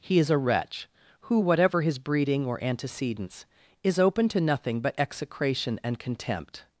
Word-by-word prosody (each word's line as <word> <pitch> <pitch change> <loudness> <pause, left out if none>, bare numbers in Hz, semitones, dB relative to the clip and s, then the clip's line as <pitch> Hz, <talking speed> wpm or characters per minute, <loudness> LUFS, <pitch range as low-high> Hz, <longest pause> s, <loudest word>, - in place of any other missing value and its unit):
He 185 -3 +3
is 155 -1 +3
a 155 - +5
wretch, 125 -4 -1 0.3
who, 230 -2 +2
whatever 175 -2 +4
his 155 -4 0
breeding 140 0 0
or 120 -2 -4
antecedents, 120 -5 -5 0.4
is 190 -2 +1
open 200 +5 +5
to 200 -4 0
nothing 125 -7 0
but 140 - -2
execration 140 -4 -2
and 120 0 -3
contempt." 120 0 -7
140 Hz, 160 wpm, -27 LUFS, 125-175 Hz, 0.4 s, a